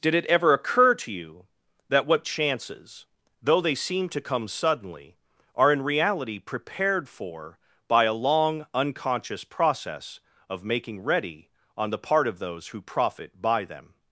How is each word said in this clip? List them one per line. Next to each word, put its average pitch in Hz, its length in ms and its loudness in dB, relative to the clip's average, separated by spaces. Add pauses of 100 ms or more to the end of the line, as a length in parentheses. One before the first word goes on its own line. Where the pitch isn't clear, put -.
Did 160 140 2
it 170 100 0
ever 165 280 6
occur 247 420 4
to - 160 -10
you 87 340 -10 (440)
that 139 180 2
what 156 180 2
chances," - 840 -6 (360)
though 156 200 4
they 156 140 0
seem 185 340 -2
to 147 100 -4
come 117 300 -4
suddenly, 98 680 -4 (400)
are 139 160 6
in 139 100 2
reality 147 560 0
prepared 185 720 -4
for 82 500 -12 (300)
by 117 160 6
a 110 100 2
long 151 600 0
unconscious 127 720 -2
process 123 760 -2 (300)
of 92 140 -6
making 113 360 -4
ready 98 500 -4 (280)
on 107 140 -2
the 104 60 -4
part 151 300 2
of 92 120 -4
those 87 280 -8
who 104 140 -12
profit 95 600 -4
by 113 220 0
them? 82 300 -16 (180)